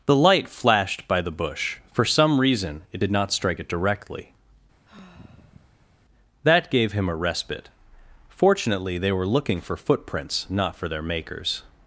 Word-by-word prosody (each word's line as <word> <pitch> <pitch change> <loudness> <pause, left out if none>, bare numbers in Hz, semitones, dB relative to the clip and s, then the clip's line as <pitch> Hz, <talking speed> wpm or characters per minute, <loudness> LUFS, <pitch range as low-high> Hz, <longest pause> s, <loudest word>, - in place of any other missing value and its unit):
The 140 - +6
light 180 +2 +6
flashed - - +1
by 90 - +2
the 90 0 -6
bush, 80 - -4 0.2
for 120 - +2
some 150 +4 +5
reason, 95 - 0
it - - -10
did 100 -1 -1
not 100 -1 0
strike 95 -3 0
it - - -11
directly. 100 +4 -4 2.1
That 170 +3 +5
gave 115 -5 +2
him 100 -3 -2
a 85 - -3
respite. 85 0 -4 0.6
Fortunately 100 - +1
they 95 +2 0
were 95 -1 -1
looking 110 - -1
for - - -6
footprints, - - -2
not 95 -2 -2
for 85 - -6
their 75 -1 -6
makers. 80 -1 -4
100 Hz, 150 wpm, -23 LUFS, 90-130 Hz, 2.1 s, The